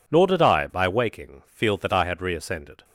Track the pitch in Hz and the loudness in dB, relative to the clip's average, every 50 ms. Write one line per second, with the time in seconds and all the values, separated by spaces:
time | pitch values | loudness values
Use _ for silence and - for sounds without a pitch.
0 | _ _ 143 165 185 185 190 165 165 123 92 76 73 73 - 90 92 92 92 120 | _ _ 2 2 4 4 2 2 4 4 4 2 0 -4 -4 -2 -2 0 0 -2
1 | 123 107 - - 76 - 69 67 _ _ _ - 123 107 101 90 - 90 101 92 | -2 -2 -6 -10 -20 -20 -20 -20 _ _ _ -4 -2 -2 -2 -2 -2 -2 0 0
2 | 85 87 90 85 92 90 85 78 - - 92 78 73 69 80 - _ _ | 0 -2 -4 -6 -6 -6 -6 -6 -8 -10 -10 -10 -10 -18 -20 -20 _ _